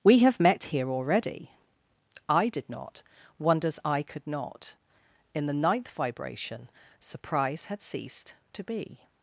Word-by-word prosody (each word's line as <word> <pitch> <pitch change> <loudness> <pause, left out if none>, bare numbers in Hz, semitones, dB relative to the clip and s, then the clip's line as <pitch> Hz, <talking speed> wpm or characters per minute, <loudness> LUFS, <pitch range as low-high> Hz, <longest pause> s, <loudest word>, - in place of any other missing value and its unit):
"We 220 +6 +11
have 255 -2 +7
met 175 +2 +6
here 130 -4 -1
already." 135 - 0 0.8
I 225 - +5
did 230 - -6
not - - -11 0.4
wonders 160 -1 +3
I 145 -1 +1
could 150 0 -13
not. 150 -1 -7 0.6
In 150 -2 -2
the 145 - -2
Ninth 180 - +2
vibration - - -6 0.3
surprise 140 0 -1
had 205 +1 -8
ceased - - -3 0.2
to 200 - -5
be. 225 +2 -7
160 Hz, 135 wpm, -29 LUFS, 145-205 Hz, 0.8 s, We